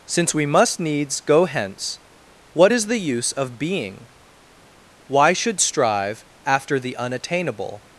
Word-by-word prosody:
Since 175 -1 +1
we 155 -1 0
must 170 +12 +3
needs 145 -4 -2
go 155 +4 +5
hence, 100 - -5 0.5
what 185 +8 +6
is 240 -3 +2
the 240 +2 -1
use 130 - -2
of 130 -4 -6
being? 155 - -6 1.0
Why 140 +4 +5
should 210 0 -1
strive 105 +1 +1 0.2
after 135 +1 0
the 125 +1 -8
unattainable 125 +8 -5
145 Hz, 135 wpm, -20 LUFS, 125-175 Hz, 1.0 s, what